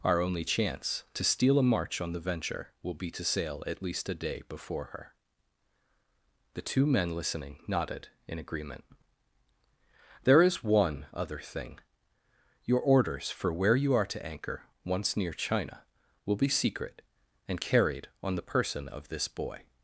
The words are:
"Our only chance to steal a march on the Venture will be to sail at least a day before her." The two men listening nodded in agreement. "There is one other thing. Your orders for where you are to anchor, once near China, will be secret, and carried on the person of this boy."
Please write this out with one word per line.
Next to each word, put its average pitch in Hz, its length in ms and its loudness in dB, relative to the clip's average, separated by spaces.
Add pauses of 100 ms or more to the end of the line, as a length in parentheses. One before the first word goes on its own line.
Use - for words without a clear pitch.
"Our 87 180 4
only 90 220 0
chance - 600 -2 (100)
to - 100 -4
steal 135 360 4
a 131 40 4
march 113 380 2
on 85 100 -2
the 85 80 -4
Venture 85 520 -4 (100)
will 90 140 -4
be 85 160 -6
to - 120 -8
sail 80 440 -2
at 87 160 -4
least 90 260 -4
a 92 60 -2
day 78 340 -6
before 78 360 -6
her." - 280 -14 (1400)
The - 80 -6
two 139 240 2
men 90 280 4
listening 73 520 -6
nodded 80 420 -2 (180)
in 82 120 -6
agreement. 76 440 -8 (1400)
"There 139 180 8
is 180 220 2
one 90 500 4
other 76 260 -4
thing. 62 400 -10 (880)
Your 123 160 2
orders 110 480 4
for - 240 -2
where 95 220 4
you 139 180 0
are 107 140 2
to - 180 -8
anchor, - 400 -8 (180)
once 92 320 -2
near 90 180 0
China, - 520 -2 (400)
will 104 100 2
be 135 140 2
secret, - 540 -4 (440)
and 92 140 -4
carried 80 480 2 (140)
on 92 140 -2
the - 120 -6
person 73 400 -2
of - 220 -12
this 78 180 -4
boy." - 380 -8 (180)